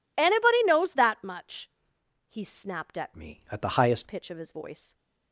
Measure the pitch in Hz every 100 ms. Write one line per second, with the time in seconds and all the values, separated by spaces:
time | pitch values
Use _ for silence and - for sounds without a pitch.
0 | _ - 330 440 466 466 427 311 370 -
1 | 233 214 196 180 - - - _ _ _
2 | _ _ _ 220 196 - 196 170 - 170
3 | 147 80 80 - _ 107 98 - 123 120
4 | - 202 - 165 160 156 156 165 - -
5 | _ _ _